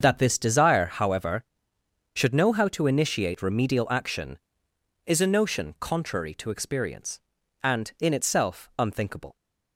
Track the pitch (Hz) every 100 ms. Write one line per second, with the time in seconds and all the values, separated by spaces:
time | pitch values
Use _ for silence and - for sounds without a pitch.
0 | 139 - 127 - 113 123 165 117 87 -
1 | 101 95 85 104 _ _ _ _ _ _
2 | _ - 127 139 202 220 202 - 147 135
3 | 156 - 92 90 95 107 131 127 113 123
4 | - - 69 67 _ _ _ _ _ _
5 | - 160 190 202 214 - 76 - - 165
6 | - 92 78 78 113 104 - 135 98 55
7 | - - _ _ _ _ 135 120 107 _
8 | 160 139 - 180 104 - - - 113 -
9 | 101 - - _ _ _ _